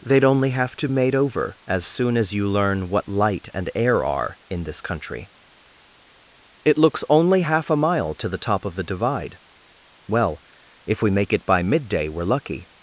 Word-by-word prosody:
"They'd 135 0 +4
only 135 0 +5
have 125 -1 -2
to 150 - -2
made 130 0 +2
over 135 -1 -1
as 90 -2 0
soon 120 +4 +1
as 110 -4 +1
you 100 -1 -1
learn 100 -2 0
what 105 +2 -1
light 100 -1 -1
and 95 -1 -5
air 120 +2 +2
are - - -3
in 85 -2 -5
this 80 -1 -5
country. - - -9 1.3
It 150 - +4
looks 160 0 +5
only 170 +5 +5
half 160 -2 0
a 155 - +4
mile 155 - +1
to - - -5
the - - -5
top - - -2
of - - -6
the - - -4
divide; - - -4 0.7
well, 110 -7 0 0.4
if 110 - -2
we 110 - +3
make 100 0 0
it - - +1
by 95 -2 +3
midday 105 - 0
we're 80 +3 -6
lucky. 125 +9 -3
115 Hz, 185 wpm, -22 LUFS, 100-135 Hz, 1.3 s, only